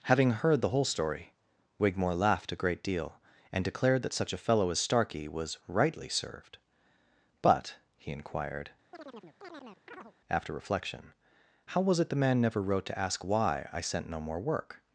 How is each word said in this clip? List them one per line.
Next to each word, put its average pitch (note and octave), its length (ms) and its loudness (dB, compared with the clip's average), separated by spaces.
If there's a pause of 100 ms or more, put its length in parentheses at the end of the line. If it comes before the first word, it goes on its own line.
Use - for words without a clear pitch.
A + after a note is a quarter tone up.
Having B2+ 260 6
heard C#3 300 2
the G2+ 80 2
whole C3 160 2
story, - 480 -4 (440)
Wigmore F#2 380 2
laughed G2 360 2
a F2 100 -6
great F2 200 0
deal, E2 380 -4 (320)
and F#2+ 120 -2
declared B2+ 380 2
that - 120 -4
such - 200 -4
a A2+ 40 -6
fellow G#2 340 2
as E2 80 -2
Starkey G#2 480 0
was D#2+ 400 -6
rightly A#2+ 400 0
served. - 500 -8 (840)
'But,' - 340 4 (220)
he - 140 -10
inquired, C#2+ 600 -8 (1600)
after E2+ 220 -2
reflection, D2+ 600 -6 (540)
'how - 140 0
was F#3+ 180 4
it E3 120 2
the C#3 120 2
man B2+ 180 4
never A2+ 220 2
wrote F#2+ 220 0
to - 140 -8
ask F#2+ 260 -4
why F#2 500 0
I E2+ 80 -4
sent - 260 -4
no D#2+ 140 -6
more D#2+ 180 -6
work?' B2+ 440 -6 (120)